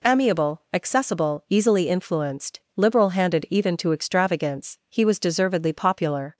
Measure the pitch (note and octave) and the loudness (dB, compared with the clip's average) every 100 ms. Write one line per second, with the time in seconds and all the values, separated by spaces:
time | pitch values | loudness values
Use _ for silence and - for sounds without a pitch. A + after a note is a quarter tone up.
0 | A#3+ C4 B3+ E3+ D3 D3+ _ F3+ - C4 | 2 2 2 2 -2 -4 _ -6 -2 -2
1 | C4+ E3 D3+ D3 _ G3+ A3 G3+ D#3 F3+ | -2 -2 -2 -2 _ 2 4 2 2 -2
2 | - E3 C#3+ C#3 - - _ - G#3 A#3 | -2 -4 -2 -6 -12 -16 _ 0 2 4
3 | G3+ F#3 F#3 D#3+ - G3+ G3 E3+ E3+ D#3 | 2 2 0 0 0 0 0 -2 -2 -2
4 | - F#3 F#3+ E3 D3 C#3 - - _ - | 0 0 0 -2 -4 -6 -12 -20 _ 0
5 | A3 G3+ F3 E3 F#3 F3+ D#3+ - F#3 F#3+ | 0 0 -2 0 0 0 -2 0 -2 0
6 | D#3 C#3+ C#3 | -2 -4 -6